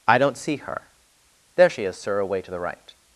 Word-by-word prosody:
"I -, -, +9 dB
don't 140 Hz, +1 st, +3 dB
see 145 Hz, +1 st, -3 dB
her!" -, -, -10 dB, 0.7 s
"There 180 Hz, -1 st, +8 dB
she 170 Hz, -, -6 dB
is, 90 Hz, -, -4 dB
sir, 100 Hz, -, -3 dB
away 95 Hz, -1 st, -2 dB
to 90 Hz, -, -19 dB
the 90 Hz, -, -6 dB
right!" 85 Hz, -3 st, -8 dB
100 Hz, 230 wpm, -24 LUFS, 90-140 Hz, 0.7 s, I